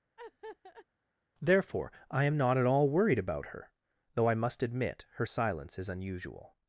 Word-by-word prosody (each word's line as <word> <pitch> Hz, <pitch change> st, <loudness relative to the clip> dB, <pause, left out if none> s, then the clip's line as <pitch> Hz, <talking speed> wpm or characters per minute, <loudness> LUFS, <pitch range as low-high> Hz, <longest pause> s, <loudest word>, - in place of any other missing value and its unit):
Therefore 190 Hz, +1 st, +2 dB, 0.2 s
I 135 Hz, -, +1 dB
am 145 Hz, +1 st, +3 dB
not 130 Hz, -3 st, +3 dB
at 125 Hz, -, +4 dB
all 140 Hz, +3 st, +5 dB
worried 195 Hz, -, +4 dB
about 80 Hz, -8 st, -4 dB
her, -, -, -15 dB, 0.4 s
though 115 Hz, 0 st, +3 dB
I 115 Hz, -, +5 dB
must 120 Hz, +3 st, -2 dB
admit 125 Hz, 0 st, -3 dB
her -, -, -1 dB
silence -, -, -3 dB
is 95 Hz, -, -6 dB
unusual." 95 Hz, 0 st, -9 dB
125 Hz, 155 wpm, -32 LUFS, 100-140 Hz, 0.4 s, all